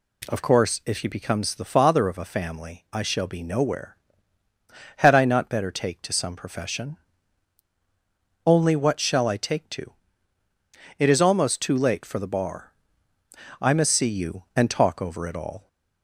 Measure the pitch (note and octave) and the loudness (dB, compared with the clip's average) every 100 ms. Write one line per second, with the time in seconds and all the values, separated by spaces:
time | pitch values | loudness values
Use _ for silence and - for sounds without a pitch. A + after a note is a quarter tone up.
0 | _ _ - G#2+ - B2 A2 - - G#2 | _ _ -8 -6 4 4 4 -2 -6 -6
1 | A2 G#2 - G#2+ G2 - G#2+ C3+ C#3+ D#3+ | -6 -8 -4 -2 -2 -8 -2 2 4 2
2 | F#2+ F2+ E2+ G#2+ E2+ D#2+ E2 F2 _ A2 | -2 -4 -8 -8 -8 -10 -14 -16 _ -8
3 | G#2 - F#2 F2 E2+ G#2 C3+ F2 - _ | -6 -4 -6 -8 -6 -2 -2 -4 -10 _
4 | _ _ _ _ _ _ _ - - - | _ _ _ _ _ _ _ -20 -20 4
5 | D3 C3+ C3 B2 - A2+ F#2+ - F#2+ F2 | 6 6 4 0 0 -4 -4 -6 -8 -8
6 | - - F2+ F2+ F#2 - D2+ - C3+ D#3+ | -8 -6 -6 -10 -12 -12 -10 -8 -10 -12
7 | _ _ _ _ _ _ _ _ _ _ | _ _ _ _ _ _ _ _ _ _
8 | _ _ _ _ - E3+ E3 D#3 D3 - | _ _ _ _ 4 4 4 2 0 0
9 | - C#3 A#2+ G#2 - D#3 _ - - _ | -2 0 0 -2 -4 -8 _ -14 -14 _
10 | _ _ _ _ _ _ _ _ - - | _ _ _ _ _ _ _ _ -20 0
11 | C#3 C#3 F3+ G3 C3+ - - C3 C3+ G#2+ | 4 6 4 4 0 -2 -2 2 2 0
12 | - G#2 F#2+ G2 F2+ D#2+ - _ _ _ | -6 -8 -4 -4 -4 -10 -18 _ _ _
13 | _ _ _ - - - B2 D#3 D#3 - | _ _ _ -20 -20 -2 0 2 2 0
14 | B2 G2+ E2+ F#2 _ - A#2+ - G2 - | 0 -2 -6 -8 _ 2 2 4 2 2
15 | F2+ E2 E2+ E2+ D#2+ G2 _ _ _ _ | -10 -6 -8 -8 -10 -12 _ _ _ _